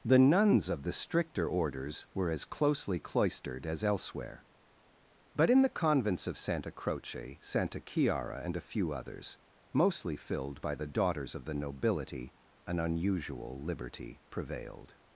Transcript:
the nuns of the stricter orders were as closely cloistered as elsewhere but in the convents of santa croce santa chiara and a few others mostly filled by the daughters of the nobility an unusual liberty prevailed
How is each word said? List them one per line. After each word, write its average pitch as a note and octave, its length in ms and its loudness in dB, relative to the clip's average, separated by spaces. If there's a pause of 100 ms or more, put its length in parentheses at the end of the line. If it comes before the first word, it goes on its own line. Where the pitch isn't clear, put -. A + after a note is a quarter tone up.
the B2+ 140 6
nuns D3 500 6
of E2 140 -2
the E2 100 -2
stricter - 560 -2
orders D2 640 -2
were F2+ 180 0
as D#2 120 -2
closely C#3+ 560 0
cloistered D#2+ 680 -2
as E2 160 -4
elsewhere E2+ 640 -4 (880)
but D#3+ 140 4
in C4 120 8
the C4 80 4
convents B2 560 2
of E2 120 -2
santa D#2+ 340 -2
croce C2+ 720 -6
santa F#2+ 360 -2
chiara C2+ 640 0
and D#2+ 120 -2
a E2+ 60 -2
few F2 320 -2
others A#1 440 -10 (360)
mostly C3+ 420 0
filled C#2+ 440 -6
by D2 140 -4
the D2 140 -4
daughters D#2 480 0
of C2+ 100 -8
the D#2 80 -4
nobility C#2+ 800 -2 (320)
an F2 140 -2
unusual E2 840 -2
liberty A#1+ 640 -8
prevailed A#1 680 -8 (200)